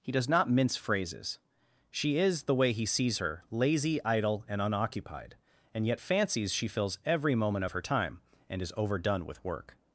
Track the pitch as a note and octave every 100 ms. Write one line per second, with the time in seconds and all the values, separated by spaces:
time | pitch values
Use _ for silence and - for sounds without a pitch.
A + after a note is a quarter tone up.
0 | - C3 B2 E3+ D3+ B2 B2+ - - G2+
1 | F2 - - - _ _ _ _ _ -
2 | D3+ D3 F#3+ E3 - C3 C3 A2+ A2 -
3 | B2 G#2 F2 E2 - A2+ C3+ D#3+ D#3 D#3
4 | A2+ A2+ G#2+ G#2+ - G#2 G2+ G#2 A2 G#2
5 | - C#2+ A#1 - _ _ _ A2+ A2 A#2+
6 | - F#3 G#3 - G2+ - A2+ - G2+ -
7 | - E3 D3 A#2+ G#2+ G2 F#2 F2+ - C3+
8 | E2+ - _ _ _ F#2+ F2 - G#2 G2+
9 | G#2 G2 D#2 D2+ F#2 E2 - - _